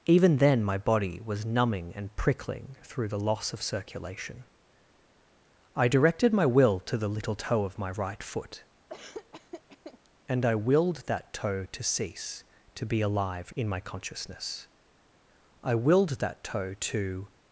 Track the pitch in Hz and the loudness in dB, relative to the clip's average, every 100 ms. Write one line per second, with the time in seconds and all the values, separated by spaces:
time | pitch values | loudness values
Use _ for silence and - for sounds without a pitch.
0 | - 175 185 139 143 127 104 98 113 110 | 6 6 8 8 6 6 2 0 2 2
1 | 98 87 110 104 110 117 123 101 85 92 | 2 -4 -6 -4 0 2 2 0 -6 -10
2 | 101 - - 131 - - - 135 - - | -10 0 0 0 -4 -8 -10 -18 -12 -6
3 | 107 104 104 107 - 110 - 104 - 98 | -4 -2 0 0 -4 -8 -6 -6 -8 -10
4 | 87 95 - - - _ _ _ _ _ | -10 -10 -12 -14 -18 _ _ _ _ _
5 | _ _ _ _ _ _ _ - 123 135 | _ _ _ _ _ _ _ 0 4 6
6 | 156 - 240 208 151 123 123 95 - 117 | 4 4 4 4 6 6 6 4 -2 -2
7 | 107 107 110 104 - 113 98 98 95 98 | -2 -2 -4 -6 0 0 0 -4 -6 -4
8 | 95 104 - - - - - _ _ - | -6 -8 -8 -8 -10 -18 -20 _ _ -18
9 | - 453 - - _ 330 _ - - - | -14 -16 -16 -20 _ -20 _ -20 -20 -20
10 | _ _ - 127 120 110 110 147 180 160 | _ _ -4 0 0 0 2 2 2 -4
11 | - 107 - - 107 95 92 - 117 - | -4 -6 -6 -6 -4 -4 -6 -8 -6 -4
12 | 95 - - - _ _ _ - 107 113 | -6 -8 -14 -14 _ _ _ -10 -2 0
13 | 104 104 95 90 87 - 110 90 - 92 | 0 0 -2 -6 -8 -4 -4 -4 -6 -12
14 | - - - 90 - - - _ _ _ | -12 -12 -14 -12 -12 -12 -16 _ _ _
15 | _ _ _ _ _ _ - 117 127 185 | _ _ _ _ _ _ -2 2 4 4
16 | 196 123 95 - - 110 95 98 - 113 | 4 -2 -4 -6 -6 -6 -6 -8 -6 -4
17 | 98 92 98 _ _ | -4 -6 -12 _ _